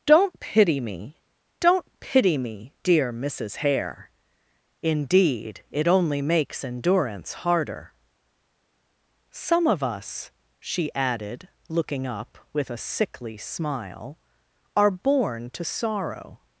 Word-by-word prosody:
"Don't 350 +6 +7
pity 180 -10 +4
me! 110 - -8 0.4
Don't 355 +1 +5
pity 205 - +4
me 120 -1 -6
dear 155 -8 +4
Missus 120 -3 -5
Hare! 145 -2 -1 0.7
Indeed, 150 - +2
it 150 +3 -1
only 170 -6 +3
makes 155 -1 +1
endurance 125 - 0
harder. 175 -2 0 1.4
Some 340 -1 +1
of 175 -10 +2
us," 105 -6 -5 0.3
she 165 -4 -2
added, 125 - -2 0.2
looking 150 -5 -2
up, 115 -2 -8
with 145 -4 -2
a 120 -2 -6
sickly 115 - -3
smile, 135 - -6 0.6
"are 205 0 +7
born 190 - 0
to 170 - -7
sorrow." 210 0 -4
145 Hz, 110 wpm, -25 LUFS, 120-185 Hz, 1.4 s, Don't